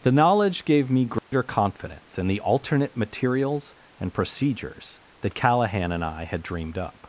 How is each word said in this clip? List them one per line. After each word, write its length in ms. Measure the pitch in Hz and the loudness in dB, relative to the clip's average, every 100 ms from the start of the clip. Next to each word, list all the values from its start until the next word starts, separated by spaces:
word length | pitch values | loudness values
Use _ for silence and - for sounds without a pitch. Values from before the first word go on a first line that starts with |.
The 80 | 127 | 4
knowledge 540 | 139 160 208 202 175 | 6 6 4 2 0
gave 240 | - 147 131 | 2 2 4
me 160 | 127 | 2
greater 380 | 120 113 - 131 | 2 -2 -2 -2
confidence 720 | 117 - 101 - - - - - | 0 0 0 -2 -14 -14 -10 -2
in 100 | 92 | 0
the 120 | 101 | 0
alternate 580 | - 131 - 147 143 123 | 0 0 2 0 0 -2
materials 760 | 107 - 127 131 135 147 - - - - | -6 -2 -2 0 0 -4 -8 -18 -20 -8
and 120 | 92 | -6
procedures 880 | - 92 - 139 110 - - - - - - | -2 -4 0 -2 -2 -8 -14 -20 -20 -20 -6
that 140 | 101 | -6
Callahan 580 | - 123 123 113 98 87 | 0 2 4 2 0 -2
and 120 | 85 | -2
I 200 | 82 78 | -4 -6
had 180 | 82 85 | -6 -8
dreamed 360 | - 85 80 87 | -6 -6 -6 -6
up. 180 | 85 - | -8 -10